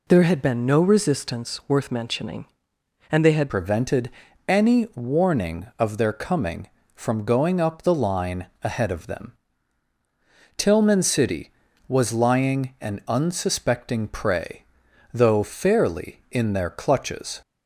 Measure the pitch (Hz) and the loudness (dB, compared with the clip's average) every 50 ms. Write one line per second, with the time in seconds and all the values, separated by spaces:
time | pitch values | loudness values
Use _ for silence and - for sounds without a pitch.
0 | _ _ 180 180 175 160 175 139 - 139 120 120 120 127 143 156 180 185 214 208 | _ _ 6 6 6 4 2 0 0 -2 -2 0 0 2 2 4 4 4 4 4
1 | - 151 139 - - - 127 117 117 - - - _ - 139 139 135 - 127 117 | 4 0 -2 -2 -2 -8 -8 -8 -8 -10 -12 -14 _ -2 -2 -2 0 -2 -6 -6
2 | 113 117 - - 110 107 - 110 - _ _ _ _ _ _ _ _ _ _ _ | -4 -6 -8 -8 -8 -10 -10 -12 -14 _ _ _ _ _ _ _ _ _ _ _
3 | _ _ 156 160 156 160 156 156 147 139 - 98 87 95 104 110 127 - 147 127 | _ _ 0 4 6 6 4 4 0 0 -2 -4 0 0 0 0 0 0 0 -2
4 | 117 120 - - - _ _ _ _ - 185 202 214 233 247 247 220 - _ - | -2 -4 -14 -18 -20 _ _ _ _ 0 2 2 4 4 4 2 0 -2 _ -10
5 | 120 120 139 160 185 185 165 120 90 82 80 85 92 - _ - 117 107 107 104 | -6 -2 0 2 2 2 2 0 -2 -4 -6 -8 -12 -14 _ -2 -2 -2 0 0
6 | 117 110 104 - - - 185 170 107 85 80 85 92 _ _ _ _ _ _ - | 0 0 0 -4 -6 -4 -2 -2 -2 -4 -6 -8 -14 _ _ _ _ _ _ -8
7 | - - 113 110 104 107 120 123 147 175 185 180 160 160 160 - - 180 175 151 | -6 -4 -4 -4 0 0 2 2 2 0 0 0 0 -2 -4 -2 0 0 0 2
8 | 120 98 95 92 90 90 90 90 87 - _ _ - 110 - - 117 95 92 76 | 0 -2 -2 -2 -2 -4 -6 -8 -10 -12 _ _ -8 -6 -2 -2 -2 -2 -2 -6
9 | - - - - - - _ _ _ _ _ _ _ _ _ _ _ _ _ _ | -8 -12 -12 -12 -12 -18 _ _ _ _ _ _ _ _ _ _ _ _ _ _
10 | _ _ _ _ _ _ _ _ - _ _ - - 196 208 220 214 208 208 190 | _ _ _ _ _ _ _ _ -20 _ _ -2 2 4 4 4 4 4 4 4
11 | 170 - - 160 127 98 87 71 - _ _ _ _ _ _ _ _ - 131 131 | 2 0 2 0 0 0 0 -6 -8 _ _ _ _ _ _ _ _ -2 0 0
12 | 123 107 117 113 117 120 123 131 135 135 135 135 135 131 - _ - 107 101 101 | 0 0 2 2 2 4 4 2 2 0 -2 -2 -4 -6 -10 _ -10 -8 -8 -8
13 | _ - 120 127 156 175 170 - - 196 - - _ 139 120 - - - 127 110 | _ -2 -2 0 0 -2 -4 -4 -4 -4 -4 -2 _ -2 -2 -2 -4 -6 -4 -4
14 | 107 - - - - 110 92 85 - - - - _ _ _ _ _ _ _ _ | -4 -6 -8 -4 -2 -2 -2 -2 -4 -8 -14 -18 _ _ _ _ _ _ _ _
15 | _ _ - 113 123 110 110 104 101 - - - - 185 214 233 170 98 82 82 | _ _ 0 2 4 4 4 2 0 -2 -8 -2 0 2 2 4 2 0 -2 -6
16 | - - - _ _ _ - 127 117 107 101 95 90 85 - - - - 139 120 | -10 -10 -14 _ _ _ -2 -2 0 0 0 -2 -2 -4 -6 -4 0 0 0 0
17 | - - - - - - - - _ _ _ _ _ | 0 -8 -10 -10 -10 -14 -14 -14 _ _ _ _ _